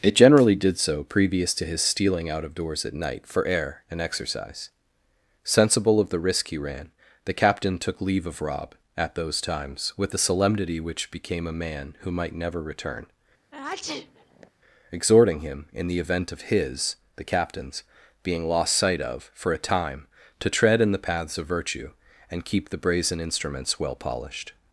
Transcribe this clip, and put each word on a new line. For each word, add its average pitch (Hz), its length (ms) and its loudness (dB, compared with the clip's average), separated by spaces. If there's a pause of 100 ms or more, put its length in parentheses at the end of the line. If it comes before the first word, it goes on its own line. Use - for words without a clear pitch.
It 101 140 6
generally 127 400 10
did 92 240 2
so 76 240 -2
previous 90 520 2
to 87 100 -4
his 80 160 -4
stealing 90 480 0
out 78 140 -4
of 80 120 -12
doors 80 300 -6
at 55 80 -6
night 71 340 -8
for - 200 0
air 80 440 -2
and 82 100 -6
exercise. - 720 -8 (760)
Sensible 107 560 4
of 95 80 0
the 87 120 -4
risk 90 280 0
he 80 100 -6
ran, 71 320 -8 (360)
the 95 80 -4
Captain 101 440 2
took - 220 -6
leave 95 260 0
of 82 140 -10
Rob, 73 340 -6 (220)
at 80 180 -2
those 80 260 -2
times, 71 560 -6
with 98 160 -2
the - 80 -4
solemnity 95 600 2
which 82 300 -6
became 85 360 -6
a 80 60 -6
man 78 480 -8
who 92 120 -6
might 85 220 -4
never 85 260 -4
return: 76 460 -8 (1800)
exhorting 95 480 4
him, 73 340 -10
in 87 140 -6
the 87 100 -2
event 87 360 -2
of - 160 -14
his 69 480 0 (180)
(the - 80 -12
Captain's) 78 600 -4 (380)
being 82 240 -2
lost 82 300 2
sight 92 240 2
of, 62 340 -8
for - 200 -2
a 80 40 -2
time, 76 500 -2 (340)
to 107 80 0
tread 117 320 6
in 107 100 4
the 98 80 0
paths 82 380 -4
of 82 100 -8
virtue, 82 440 -6 (380)
and 87 160 -8
keep - 240 -2
the - 80 -6
brazen 87 440 0
instruments 71 580 -4
well 67 160 -2
polished. 64 580 -8 (180)